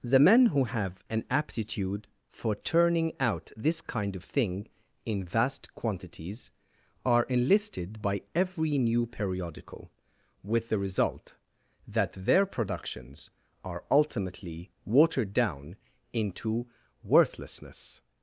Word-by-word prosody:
The 130 +2 +5
men 230 - +8
who 145 -9 +2
have 100 -7 -3
an 110 0 -1
aptitude 105 -7 -2 0.2
for 110 -2 -2
turning 165 +6 +2
out 125 -4 -1
this 160 +8 +2
kind 100 -8 -3
of 90 - -8
thing 105 -6 -1 0.4
in 100 -4 -2
vast 120 +9 0
quantities 95 0 -5 0.5
are 120 -1 +4
enlisted 125 - +1
by 100 -2 -1
every 160 -5 +1
new 120 -1 +2
periodical, 95 -7 -6 0.5
with 115 +3 -1
the 110 - +1
result 95 -1 -1 0.5
that - - 0
their 100 - +4
productions 70 - -5 0.3
are 85 -2 -6
ultimately 95 - 0
watered 130 -4 +4
down 85 - -1 0.4
into 110 +2 -2 0.4
worthlessness.... - - +2
110 Hz, 110 wpm, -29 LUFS, 95-135 Hz, 0.5 s, men